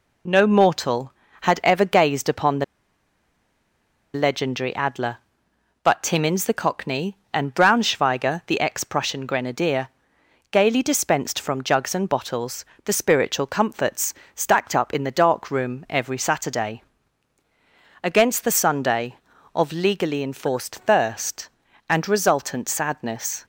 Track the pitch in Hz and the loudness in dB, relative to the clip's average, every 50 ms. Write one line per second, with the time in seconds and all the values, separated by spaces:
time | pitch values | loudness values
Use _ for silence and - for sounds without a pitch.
0 | _ _ _ _ _ 180 185 190 208 214 208 202 196 185 160 - - 135 120 120 | _ _ _ _ _ 2 4 4 6 6 6 6 6 6 4 0 -4 -2 -4 -4
1 | 135 131 _ _ _ _ _ - - - 175 - - 180 185 175 202 180 - 185 | -4 -10 _ _ _ _ _ -2 2 2 2 4 4 2 4 4 2 4 6 4
2 | 165 147 143 135 - - 139 - - 147 139 139 139 _ _ _ _ _ _ _ | 4 4 2 0 -2 -2 -2 2 0 0 2 2 -4 _ _ _ _ _ _ _
3 | _ _ _ _ _ _ _ _ _ _ _ _ _ _ _ _ _ _ _ _ | _ _ _ _ _ _ _ _ _ _ _ _ _ _ _ _ _ _ _ _
4 | _ _ - 143 147 143 135 - 143 131 127 - 131 127 - - 139 139 131 - | _ _ -4 0 0 0 0 0 -4 -4 -2 -4 -4 -4 -4 -2 -4 -4 -2 -4
5 | 123 120 117 - _ _ _ _ _ _ _ _ _ _ _ _ _ 170 - - | -4 -6 -6 -8 _ _ _ _ _ _ _ _ _ _ _ _ _ 2 2 2
6 | - - 180 160 151 156 175 190 - - 220 - - 160 - - - 147 131 135 | 0 -2 0 0 0 0 0 -2 -2 -2 -4 -2 -2 -4 -4 -4 -8 -6 -4 -4
7 | 165 196 202 _ _ _ - 156 143 139 127 - 180 190 226 240 214 - - - | -4 -6 -10 _ _ _ -4 -2 -2 -2 2 4 4 4 4 4 0 -2 -2 0
8 | 143 131 127 127 - 131 151 175 _ - - - - - _ - - _ - 147 | 0 0 0 0 -2 -2 -4 -4 _ -4 -2 -2 -2 -4 _ -6 -10 _ -4 -4
9 | 135 - - 139 131 131 139 127 123 127 123 - 175 170 139 131 131 - _ _ | -4 -4 -8 -8 -6 -4 -4 -4 -4 -6 -4 -2 -2 0 0 -2 -4 -6 _ _
10 | _ _ _ _ _ _ _ _ _ _ - 202 202 220 226 254 262 294 285 - | _ _ _ _ _ _ _ _ _ _ 2 4 4 4 2 2 0 0 -2 -2
11 | - - 170 143 - - - - - - 135 135 131 - 143 135 131 - - 185 | 0 0 0 0 0 -4 -8 -8 -4 -4 -6 -4 0 0 0 0 0 -2 -4 -4
12 | 196 185 143 127 - - 131 117 120 127 - - - _ _ _ _ - - - | -2 -2 -2 -4 -2 -6 -6 -6 -6 -6 -10 -14 -14 _ _ _ _ -4 -4 -2
13 | - - 165 139 - - - - 139 - - 196 220 220 - - 139 120 - - | 2 4 4 4 4 0 -2 -4 -4 -4 0 0 0 0 0 -2 -4 -4 -2 -4
14 | - - - - - _ _ - - - - - - - - 135 123 _ - 143 | -6 -6 -8 -12 -20 _ _ -10 0 2 2 2 2 0 0 0 0 _ -4 -4
15 | 139 135 - - 170 170 156 - - - 139 135 127 123 123 131 156 - - 139 | -4 -2 2 4 4 4 4 0 -2 -4 -4 -2 -2 -4 -6 -10 -10 -4 -4 -4
16 | 117 - 131 127 - - 156 - - 151 127 123 110 107 110 113 _ _ _ _ | -2 -2 -6 -4 -2 -2 -2 -2 -4 -6 -4 -4 -4 -4 -8 -12 _ _ _ _
17 | _ _ _ _ _ _ _ _ _ _ _ _ _ _ _ _ _ _ _ - | _ _ _ _ _ _ _ _ _ _ _ _ _ _ _ _ _ _ _ -6
18 | - 180 170 214 226 247 233 - - 240 - - - 165 147 143 131 131 117 117 | -6 2 4 4 4 4 2 -2 -2 -2 0 2 2 2 0 0 0 0 0 0
19 | 120 123 - _ _ _ _ _ _ _ _ - 165 139 156 170 175 202 202 185 | -2 -6 -12 _ _ _ _ _ _ _ _ -2 -2 -2 -2 -2 0 0 0 0
20 | 185 156 147 143 139 135 135 - - 147 127 120 - - - - _ - 214 170 | -2 -4 -2 -4 -4 -6 -8 -6 -4 -4 -4 -4 -6 -10 -14 -6 _ 2 2 4
21 | 120 113 113 - - - - - - - _ _ _ _ _ _ _ - 156 165 | 2 0 -4 -6 -10 -10 -10 -10 -18 -20 _ _ _ _ _ _ _ -2 -2 -2
22 | 160 196 208 208 185 190 156 139 - - - 127 - - - - 151 151 147 _ | 0 0 -2 2 4 2 2 2 0 -6 -8 -8 -6 -6 -4 -4 -4 -4 -4 _
23 | - 120 113 110 - - - - - | -6 -8 -8 -6 -8 -8 -10 -8 -12